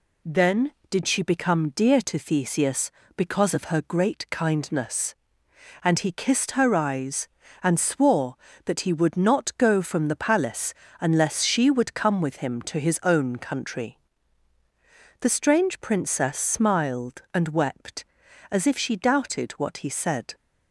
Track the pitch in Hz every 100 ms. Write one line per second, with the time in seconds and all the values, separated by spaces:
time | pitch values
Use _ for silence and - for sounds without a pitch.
0 | _ _ 165 160 180 202 277 _ _ 196
1 | - - 185 170 - 165 156 175 226 277
2 | - 156 - 151 123 - 139 131 - _
3 | _ - 185 - 202 151 - 160 - 170
4 | 196 - - - 160 156 - 147 113 -
5 | - - _ _ _ _ - - 180 170
6 | 196 - - 262 - 254 262 185 147 135
7 | 135 - - _ - - 185 170 - -
8 | 285 175 127 - - - - 170 185 160
9 | 170 180 196 269 - - 233 202 175 170
10 | 151 156 - 220 123 - - - - -
11 | 165 160 156 - - - 262 262 226 -
12 | 214 202 151 - 131 120 - 160 156 160
13 | 180 165 131 123 - 135 - - 110 _
14 | _ _ _ _ _ _ _ _ _ _
15 | - _ 247 - 294 311 370 - - 196
16 | 165 - 135 - - - 214 185 147 123
17 | 123 - _ 180 160 156 139 - - -
18 | - _ _ - - 202 277 262 - 208
19 | 247 277 - - 123 - 143 - 147 -
20 | 180 135 - - _ _ _